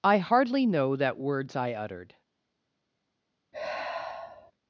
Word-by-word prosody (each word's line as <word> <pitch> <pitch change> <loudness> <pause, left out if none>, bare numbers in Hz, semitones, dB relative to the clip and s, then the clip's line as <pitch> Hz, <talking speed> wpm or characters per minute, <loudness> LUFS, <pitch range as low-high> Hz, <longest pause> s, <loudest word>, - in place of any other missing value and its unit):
I 200 +1 +7
hardly 250 +7 +4
know 140 - +2
that 135 -3 0
words 135 -1 -3
I 125 -2 -2
uttered. 95 -5 -10
135 Hz, 90 wpm, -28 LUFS, 125-205 Hz, -, I